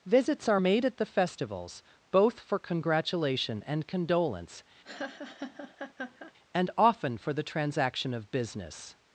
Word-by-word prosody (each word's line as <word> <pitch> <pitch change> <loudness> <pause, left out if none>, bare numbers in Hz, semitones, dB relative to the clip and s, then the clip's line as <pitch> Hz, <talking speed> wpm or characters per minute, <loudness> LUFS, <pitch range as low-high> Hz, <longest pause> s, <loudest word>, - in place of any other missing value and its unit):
Visits 255 +5 +3
are 205 -2 +5
made 195 +7 +4
at 260 - +1
the 220 - -1
festivals, 115 - -3 0.3
both 215 +5 +5
for 200 - -2
congratulation 160 - -1
and 150 +2 -4
condolence, 170 - -1 1.9
and 180 +1 +1
often 185 - +4
for 150 - -4
the 150 +1 -3
transaction 145 -4 -1
of 110 -3 -9
business. 105 - -7
160 Hz, 120 wpm, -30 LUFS, 130-190 Hz, 1.9 s, are